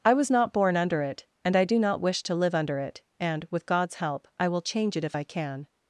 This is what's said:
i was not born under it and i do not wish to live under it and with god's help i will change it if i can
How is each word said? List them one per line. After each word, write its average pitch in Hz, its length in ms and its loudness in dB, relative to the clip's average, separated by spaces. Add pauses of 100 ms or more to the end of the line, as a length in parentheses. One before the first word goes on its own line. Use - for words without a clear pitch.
i 226 100 6
was 269 180 2
not 240 220 2
born 196 240 4
under 170 260 0
it 139 220 -6 (200)
and 180 100 2
i 190 100 6
do 226 120 2
not 202 240 2
wish 180 220 -2
to 180 120 -2
live 175 200 2
under 151 240 -2
it - 240 -10 (160)
and 160 320 -4
with 170 140 -4
god's 180 300 0
help 147 320 -6 (120)
i 180 100 0
will 175 120 0
change 214 340 -2
it 156 100 -2
if 151 120 -6
i 147 100 -4
can 143 440 -8 (220)